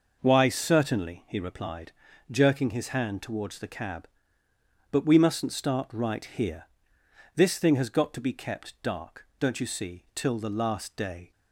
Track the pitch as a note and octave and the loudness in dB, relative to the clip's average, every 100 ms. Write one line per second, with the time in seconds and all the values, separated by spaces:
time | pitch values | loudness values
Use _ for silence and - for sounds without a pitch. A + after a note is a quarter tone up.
0 | _ _ C3 C3 C3 - - D#3+ C#3 A2+ | _ _ 6 6 6 2 2 4 4 -2
1 | E2+ F2 _ G#2+ F2+ - F2 E2 E2 _ | -4 -12 _ -6 -6 -8 -10 -10 -14 _
2 | _ - - B2 C#3 C#3 B2+ A#2 - C3 | _ -20 -8 4 4 4 -2 -2 -4 -4
3 | A2+ G2 - A2 G2+ - - - G#2+ E2 | -4 -6 -6 -6 -6 -10 -14 -8 -8 -8
4 | - _ _ _ _ _ _ _ _ C#3+ | -14 _ _ _ _ _ _ _ _ 0
5 | D3+ D#3+ E3 - C3+ - D3 C3 C3+ A2 | 6 6 6 2 -6 -4 -2 -2 -4 -4
6 | A#2 A2 - - G2+ D#2+ - _ _ _ | -4 -4 -8 -4 -4 -4 -18 _ _ _
7 | _ _ - - F3+ - E3+ C3+ B2 D#3+ | _ _ -12 2 2 4 2 2 2 0
8 | D3+ - B2+ - - G#2 - _ A#2+ F2 | -2 -4 -6 -6 -10 -10 -12 _ -6 -6
9 | E2 - _ _ C3+ A2+ B2+ - F#2 F2+ | -10 -20 _ _ -2 -2 -6 -6 -8 -10
10 | _ - C#3+ A#2 G#2+ G#2 A2+ G2+ - - | _ -4 -2 -2 -4 -2 -2 -2 -8 -8
11 | G2 F2 F2+ _ _ | -8 -8 -16 _ _